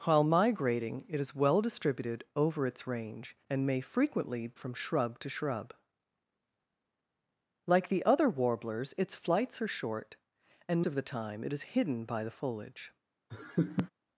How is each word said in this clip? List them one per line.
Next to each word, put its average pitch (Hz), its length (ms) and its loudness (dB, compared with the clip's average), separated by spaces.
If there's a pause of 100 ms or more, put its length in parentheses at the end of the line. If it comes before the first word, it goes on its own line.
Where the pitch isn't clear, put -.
While 151 200 6
migrating 139 840 2
it 156 120 -2
is 139 160 -4
well 143 260 4
distributed 127 600 -2 (120)
over 151 300 2
its - 220 -4
range, 117 480 -6 (160)
and 135 160 2
may 131 140 0
frequently 127 720 -2
from 127 200 -8
shrub 123 460 -2
to 139 100 -8
shrub. 120 420 -4 (1900)
Like 180 220 4
the 190 160 0
other 277 240 4
warblers 120 720 0
its 185 180 -2
flights 208 460 0
are 214 60 -2
short - 480 -6 (520)
and 170 180 2
of 156 80 -2
the 135 80 0
time 110 420 -6
it 135 80 -2
is - 220 -8
hidden 143 300 0
by 110 200 -2
the 113 60 -4
foliage. 117 600 -8 (1300)